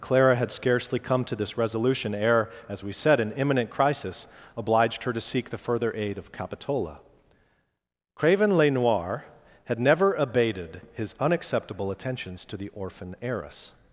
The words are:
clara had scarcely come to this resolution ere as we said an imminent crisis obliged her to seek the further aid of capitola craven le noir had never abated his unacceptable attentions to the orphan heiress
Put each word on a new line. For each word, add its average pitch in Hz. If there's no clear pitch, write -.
clara 131
had 120
scarcely 123
come 127
to -
this 104
resolution 113
ere 110
as 101
we 101
said 151
an 107
imminent 135
crisis 135
obliged 113
her 123
to 113
seek -
the 113
further 117
aid 104
of 92
capitola 92
craven 190
le 151
noir 117
had 113
never 160
abated 110
his 107
unacceptable 110
attentions 98
to -
the 98
orphan 92
heiress 117